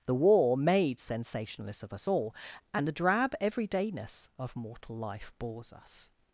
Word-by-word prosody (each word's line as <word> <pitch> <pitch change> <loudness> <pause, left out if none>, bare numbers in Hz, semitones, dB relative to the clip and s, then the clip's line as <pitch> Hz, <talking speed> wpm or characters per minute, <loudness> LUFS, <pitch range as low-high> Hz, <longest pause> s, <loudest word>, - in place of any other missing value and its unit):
The 125 - +1
war 145 - +7
made 160 -2 +4
sensationalists 110 -2 -3
of 105 - -12
us 100 - -2
all, 170 - +1 0.4
and 145 - +1
the - - 0
drab 190 - +3
everydayness 200 - -2
of 130 -2 -8
mortal 115 -1 -11
life 110 -2 -9
bores 115 -1 -8
us. - - -9
125 Hz, 150 wpm, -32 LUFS, 110-185 Hz, 0.4 s, war